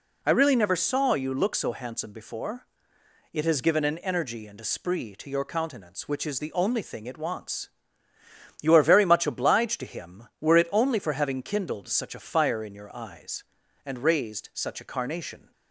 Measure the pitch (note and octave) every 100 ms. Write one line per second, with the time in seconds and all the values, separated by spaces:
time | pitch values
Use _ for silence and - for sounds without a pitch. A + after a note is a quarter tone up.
0 | _ _ - F#3 C#4+ B3+ G3+ F3+ - C4
1 | C4+ D#3+ C3 C3 G3+ - C3 A2 B2 A2+
2 | A2 G#2+ - A2+ D3 B3 _ _ _ _
3 | _ _ _ D#3+ D#3 C#3+ D3 D3+ D3 D#3+
4 | F#3 F3+ C3+ A#2 G#2+ G#2 A2 - F3+ F3+
5 | A2+ F#2+ C#3+ C#3 C#3 E3 D#3+ B2+ F2 -
6 | - C#3+ D#3 C#3 D3+ F3 G3 B3 - A#2
7 | A2+ C3 D#3+ - - - - _ _ _
8 | _ _ - - - - D3+ D#3+ C3+ G3
9 | F#3 E3+ D3+ A#2 C3+ G3+ A#3 - A#2 A#2
10 | F2 F#2 A#2+ _ D#3 E3 E3+ G#3+ C4+ B3+
11 | D#3+ C3+ C#3 C3 - G#3 E3 G#2+ - -
12 | B2+ A2 - E3 D3 A2+ G#2+ G2+ G#2 B2
13 | A2 E2 - - - _ _ _ - B2
14 | C#3 E3 A2 G#2+ - - - - - C3+
15 | B2 E3+ - D#2 - _ _